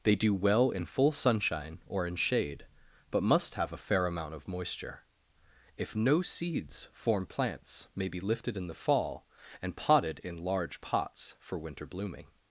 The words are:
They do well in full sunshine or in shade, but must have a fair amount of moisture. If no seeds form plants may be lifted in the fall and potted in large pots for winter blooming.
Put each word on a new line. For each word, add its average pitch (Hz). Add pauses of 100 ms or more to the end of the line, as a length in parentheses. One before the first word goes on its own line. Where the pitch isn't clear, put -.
They 107
do 104
well 104
in 92
full 139
sunshine 82
or 92
in 87
shade, 85 (460)
but 95
must 131
have 85
a 85
fair 92
amount 85
of 78
moisture. 90 (760)
If -
no 131
seeds 160
form 101
plants -
may 95
be 90
lifted 104
in 92
the 85
fall 82 (340)
and 92
potted 90
in -
large 90
pots -
for -
winter 78
blooming. 73 (180)